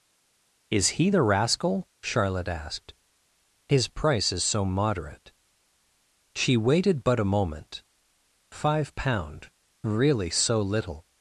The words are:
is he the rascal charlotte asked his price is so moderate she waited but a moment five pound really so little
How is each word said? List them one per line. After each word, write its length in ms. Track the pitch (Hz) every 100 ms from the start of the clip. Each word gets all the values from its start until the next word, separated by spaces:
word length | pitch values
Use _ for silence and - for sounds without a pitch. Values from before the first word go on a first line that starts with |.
| _ _ _ _ _ _ _
is 200 | 107 -
he 200 | - 180
the 140 | 196
rascal 640 | 113 98 117 - 175 190 - _
charlotte 460 | - 123 98 92 90
asked 460 | 80 76 - - - _ _ _ _ _ _ -
his 200 | 139 113
price 440 | - 156 117 -
is 120 | 90
so 200 | - 110
moderate 680 | 98 95 107 95 73 - - _ _ _ _ _ _ _ _ _ _
she 220 | - - 123
waited 480 | 110 165 196 151
but 160 | 127 120
a 40 |
moment 580 | 101 101 92 76 - - _ _ _ _ _ _ _
five 440 | - 151 151 147 -
pound 540 | 135 110 76 78 - _ _ _
really 480 | 113 107 143 123 90
so 320 | - - 113
little 420 | 98 107 98 76 _ _